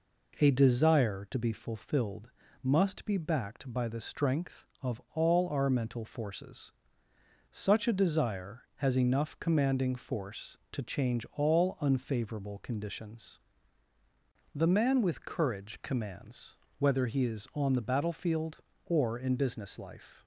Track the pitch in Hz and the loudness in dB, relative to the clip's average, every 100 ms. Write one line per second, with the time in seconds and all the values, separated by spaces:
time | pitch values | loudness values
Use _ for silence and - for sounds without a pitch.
0 | _ _ _ - 147 127 135 123 156 160 | _ _ _ 2 4 6 6 6 4 6
1 | 117 98 104 123 113 110 - 113 - 143 | 4 0 -4 -2 -2 -2 -6 -8 -2 0
2 | 107 98 110 _ - - 131 147 196 - | 0 -4 -14 _ -20 -6 2 2 2 -2
3 | - 202 156 151 104 - 131 120 120 113 | -2 -2 0 -2 -2 -8 -6 -4 -2 -4
4 | - - 135 139 175 - _ _ 127 117 | -10 -2 0 0 -4 -14 _ _ -6 -6
5 | _ - 165 175 175 147 139 127 113 120 | _ 0 2 2 2 0 2 2 0 -6
6 | 110 - 107 - 95 - - _ _ _ | -8 -6 -8 -8 -14 -16 -20 _ _ _
7 | _ _ _ _ _ - - 220 - 190 | _ _ _ _ _ -4 2 4 4 2
8 | 185 156 120 95 92 117 _ _ 139 127 | 2 2 0 -2 -8 -14 _ _ 2 4
9 | 123 131 151 - - 156 139 131 131 127 | 2 2 -2 -4 0 2 2 2 0 -4
10 | - 110 98 - - - _ - 120 - | -4 -6 -6 -12 -16 -18 _ -8 -4 -2
11 | 127 120 120 - 147 165 185 - 143 131 | 0 0 -4 -2 2 4 2 0 2 2
12 | - 127 110 110 101 101 - 110 101 - | 2 -2 -2 -6 -8 -10 -6 -4 -4 -8
13 | 104 113 - - _ _ _ _ _ _ | -12 -14 -16 -20 _ _ _ _ _ _
14 | _ _ _ _ _ 139 165 196 247 269 | _ _ _ _ _ 0 2 4 4 2
15 | 196 143 - - 143 101 101 - - 127 | 2 -2 -8 -2 0 -2 -8 -14 -4 -4
16 | 107 90 104 - - - _ _ 139 135 | -4 -8 -14 -14 -16 -20 _ _ 2 2
17 | 127 131 123 110 - 147 139 127 110 131 | 0 0 0 -2 -8 -2 2 2 0 -2
18 | 165 160 175 160 160 - _ _ _ 170 | -2 -2 -2 -2 -4 -10 _ _ _ 2
19 | 117 117 131 127 135 113 101 - 95 92 | 2 0 -2 0 0 -2 -8 -10 -12 -14
20 | - - | -18 -20